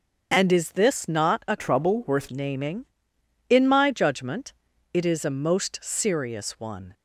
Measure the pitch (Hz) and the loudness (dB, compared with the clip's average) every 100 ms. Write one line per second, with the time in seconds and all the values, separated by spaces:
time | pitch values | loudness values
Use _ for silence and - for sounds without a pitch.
0 | _ _ _ 175 190 180 160 - 226 - | _ _ _ 2 4 4 2 2 2 2
1 | - 160 160 220 - 214 - 135 170 226 | -2 2 2 0 -2 -6 0 2 2 0
2 | 240 139 - 127 139 135 143 196 269 _ | 0 -2 -2 -8 -6 -4 -6 -8 -12 _
3 | _ _ _ _ _ 247 262 277 285 233 | _ _ _ _ _ 4 6 4 2 2
4 | 165 135 123 185 - _ _ _ _ 175 | 0 0 -8 -10 -12 _ _ _ _ -2
5 | 170 165 151 135 151 185 - - - - | 0 -2 -2 -2 0 0 -2 -10 -8 -4
6 | 220 165 123 110 - - 110 98 92 - | -2 -2 -4 -8 -10 -10 -10 -10 -14 -18